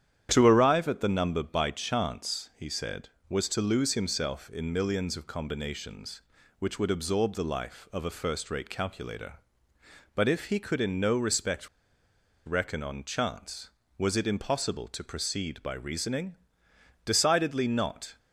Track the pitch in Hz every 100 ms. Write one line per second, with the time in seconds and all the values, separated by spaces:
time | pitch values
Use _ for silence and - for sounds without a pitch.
0 | _ _ - - 120 113 131 160 160 120
1 | 104 92 90 82 76 82 76 - - 123
2 | 85 58 - - - _ 78 - 55 50
3 | - _ _ 95 - - 104 117 135 117
4 | 92 - 73 69 - 82 82 87 98 98
5 | 90 85 76 85 76 73 73 73 - 50
6 | - - _ _ - _ 95 - 101 90
7 | 82 98 110 98 82 69 60 - - 92
8 | 82 - 90 76 - 73 65 - 95 -
9 | 62 55 50 - _ _ _ _ - -
10 | _ - 107 165 - 202 - 147 107 92
11 | 101 123 117 - - 87 - _ _ _
12 | _ _ _ _ - 87 87 80 71 69
13 | 69 - 113 - - - - _ _ -
14 | 98 107 107 101 - 139 - - 60 -
15 | - 80 - 98 87 71 71 65 69 82
16 | 117 131 185 175 _ _ _ _ - _
17 | - 107 151 170 160 135 123 117 92 -
18 | - - _